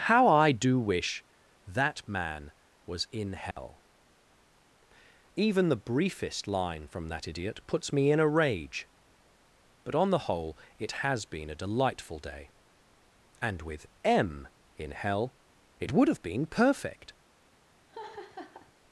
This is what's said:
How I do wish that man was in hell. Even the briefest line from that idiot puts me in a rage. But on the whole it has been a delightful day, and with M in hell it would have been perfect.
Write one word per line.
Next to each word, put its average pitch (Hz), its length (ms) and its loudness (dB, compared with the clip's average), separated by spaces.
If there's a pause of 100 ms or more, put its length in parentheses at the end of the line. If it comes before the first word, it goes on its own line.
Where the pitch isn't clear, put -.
How 240 220 6
I 156 240 8
do 127 280 4
wish 98 440 -2 (440)
that 127 400 -2
man 80 460 -6 (340)
was 85 240 -6
in 101 220 -6
hell. - 500 -10 (1500)
Even 190 320 4
the 127 180 2
briefest 127 640 -2
line 87 400 -2
from 82 220 -8
that 82 180 -6
idiot 87 400 -6
puts - 240 -4
me 143 220 4
in 156 80 4
a 156 80 4
rage. 135 580 0 (960)
But - 140 -4
on 190 140 2
the 165 160 0
whole 82 300 -4 (220)
it - 240 -6
has 135 220 -2
been 78 260 -10
a 78 120 -10
delightful 107 580 -2
day, 71 300 -14 (880)
and 101 220 -4
with 80 240 -10 (180)
M 101 420 2 (300)
in 76 140 -8
hell 104 420 -2 (480)
it 92 120 -4
would 262 160 6
have - 120 -2
been 110 240 -4
perfect. - 680 0 (1800)